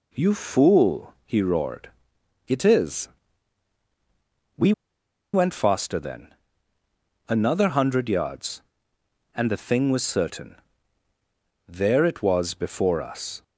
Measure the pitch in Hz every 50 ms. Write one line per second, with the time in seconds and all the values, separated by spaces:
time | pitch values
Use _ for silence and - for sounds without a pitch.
0 | _ _ _ - 151 202 208 - - - - 131 139 170 208 175 120 95 76 64
1 | - - _ _ _ _ - 107 98 90 87 82 73 65 58 - - - _ _
2 | _ _ _ _ _ _ _ _ _ - 131 131 - 202 233 160 90 73 - -
3 | - - _ _ _ _ _ _ _ _ _ _ _ _ _ _ _ _ _ _
4 | _ _ _ _ _ _ _ _ _ _ _ - 160 190 214 _ _ _ _ _
5 | _ _ _ _ _ _ - 190 180 180 - - - 104 98 - - - - 85
6 | 71 67 62 58 - - _ _ _ _ _ _ _ _ _ _ _ _ _ _
7 | _ _ _ _ _ - 117 113 104 117 151 190 208 185 131 143 131 135 127 127
8 | 127 113 101 87 78 69 69 65 - - - - _ _ _ _ _ _ _ _
9 | _ _ _ _ _ _ _ - 117 117 104 - - - 120 123 139 139 131 127
10 | - - - 101 85 80 - - - - - - _ _ _ _ _ _ _ _
11 | _ _ _ _ _ _ _ _ _ _ _ _ _ - 85 87 98 104 120 139
12 | 160 175 - - - 98 90 90 87 87 - _ 87 87 - - 98 92 87 78
13 | 65 - - - - - - - _ _ _